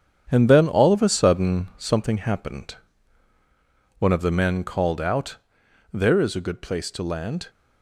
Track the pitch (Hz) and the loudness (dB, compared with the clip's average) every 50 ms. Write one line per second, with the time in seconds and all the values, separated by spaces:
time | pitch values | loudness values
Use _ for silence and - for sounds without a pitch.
0 | _ _ _ _ _ - 127 123 120 113 135 151 160 160 - 107 127 170 202 208 | _ _ _ _ _ 0 2 2 6 8 8 6 6 4 2 4 4 4 4 2
1 | 226 196 - - - 92 90 90 92 92 90 90 90 92 - - - - 120 110 | 2 0 0 2 4 2 4 4 0 0 0 -2 -4 -8 -12 -14 -4 -2 -2 -2
2 | - - 110 104 - 117 104 - - - - 69 - - - - _ _ _ _ | 0 -4 -4 -4 -4 -4 -6 -6 -6 -14 -14 -14 -16 -18 -20 -20 _ _ _ _
3 | _ _ _ _ _ _ _ _ _ _ _ _ _ _ _ _ _ _ _ _ | _ _ _ _ _ _ _ _ _ _ _ _ _ _ _ _ _ _ _ _
4 | - 95 92 82 87 87 85 90 92 92 90 90 87 - - 98 90 85 82 80 | 0 0 2 2 0 0 0 2 0 0 -2 -4 -6 -6 -4 -2 -2 -2 -2 -2
5 | 80 87 110 139 135 - - _ _ _ _ _ _ _ _ _ _ _ - 104 | -4 -2 -4 -4 -6 -8 -18 _ _ _ _ _ _ _ _ _ _ _ -6 -2
6 | 95 110 160 202 160 104 - 92 87 90 85 - - - 95 85 78 - - - | 0 2 2 2 0 -2 -4 -6 -8 -8 -10 -10 -8 -8 -8 -8 -8 -10 -10 -8
7 | 90 85 85 80 80 104 151 175 - - _ _ _ _ _ _ | -8 -6 -6 -6 -8 -8 -8 -10 -12 -14 _ _ _ _ _ _